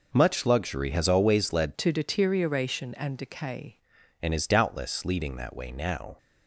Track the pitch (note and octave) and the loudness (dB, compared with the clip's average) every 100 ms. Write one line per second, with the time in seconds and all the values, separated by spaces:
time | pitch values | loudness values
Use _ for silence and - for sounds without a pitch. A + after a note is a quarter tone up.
0 | _ A#2+ F3 - B2 A#2+ - C2+ C#2 D#2 | _ 4 4 4 2 2 2 -4 -2 0
1 | E2+ F#2 G#2+ G#2+ G2+ E2 D#2 - F3 D#3 | 4 6 6 4 2 0 0 0 0 0
2 | D3+ - F#3+ F#3+ E3 C#3 C3 - B2+ - | -2 0 2 2 0 -2 -2 -4 -8 -6
3 | C#3+ C3 C#3 - C#3 A#2+ - - _ _ | -6 -6 -10 -8 -8 -8 -12 -18 _ _
4 | _ _ E2 D#2+ - G#2 G#2 - B1 - | _ _ -2 -2 4 4 4 -2 -8 -6
5 | F2+ F#2 D2+ B1+ A#1+ A#1+ B1+ B1+ E2+ C#2 | -4 -2 -4 -8 -10 -10 -10 -6 -4 -6
6 | - - _ _ | -8 -16 _ _